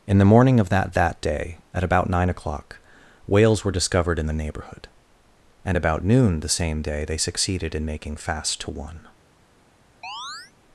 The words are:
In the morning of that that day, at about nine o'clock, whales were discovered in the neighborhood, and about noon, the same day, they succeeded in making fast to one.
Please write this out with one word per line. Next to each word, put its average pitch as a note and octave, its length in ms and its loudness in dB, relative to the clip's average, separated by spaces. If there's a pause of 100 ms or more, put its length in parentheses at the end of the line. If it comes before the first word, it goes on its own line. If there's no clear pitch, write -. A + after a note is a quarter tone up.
In G2 100 4
the G2 80 8
morning A#2+ 340 8
of G2 100 0
that F#2 240 0
that E2+ 280 0
day, D#2 380 -6 (160)
at F2+ 80 -2
about F2+ 260 2
nine F2+ 180 2
o'clock, - 520 -8 (480)
whales G#2+ 360 4
were G2+ 80 -2
discovered F2 460 0
in D#2 80 -4
the D#2 80 -2
neighborhood, - 540 -10 (760)
and F2 140 -2
about D#2+ 300 0
noon, G#2+ 340 4
the D2+ 100 -8
same D#2 320 -2
day, D2+ 220 -6
they D#2 140 -6
succeeded E2+ 580 -4
in D#2 80 -4
making D2+ 320 -8
fast - 460 -8
to - 100 -10
one. D2+ 380 -14 (1700)